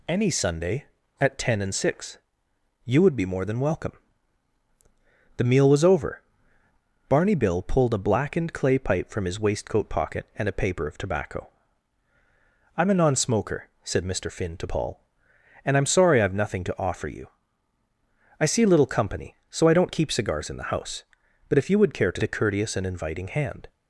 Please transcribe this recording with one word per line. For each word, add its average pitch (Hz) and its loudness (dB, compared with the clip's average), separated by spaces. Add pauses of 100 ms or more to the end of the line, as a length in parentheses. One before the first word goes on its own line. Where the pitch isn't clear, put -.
"Any 196 0
Sunday, 87 -4 (340)
at - 0
ten 107 -2
and 95 -4
six. - -6 (680)
You 127 4
would 185 4
be 101 -2
more 92 -4
than 107 -6
welcome." - -4 (1400)
The - 0
meal 135 6
was 147 6
over. 170 2 (880)
Barney 180 2
Bill 92 0
pulled 123 0
a 104 -2
blackened 139 -2
clay 135 0
pipe 95 -2
from 101 -6
his 90 -6
waistcoat 104 -2
pocket - -6 (100)
and 104 -4
a - -6
paper 87 -4
of - -12
tobacco. - -8 (1300)
"I'm 175 0
a 202 4
non 156 4
smoker," - -2 (160)
said 92 -2
Mister 92 -6
Finn 85 -8
to - -8
Paul, - -6 (600)
"and 139 2
I'm 139 2
sorry 165 4
I've 95 0
nothing 101 -4
to - -4
offer 92 -4
you 64 -12 (1120)
I 156 2
see 233 2
little 170 8
company, 82 -4 (140)
so - 2
I 165 6
don't 175 4
keep 160 -2
cigars 80 -4
in 65 -10
the 65 -10
house - -6 (460)
but 139 4
if - 0
you 196 4
would 190 4
care 92 0
to - -8
a 107 0
courteous 104 -2
and 95 -4
inviting 87 -6
hand. 135 -6 (220)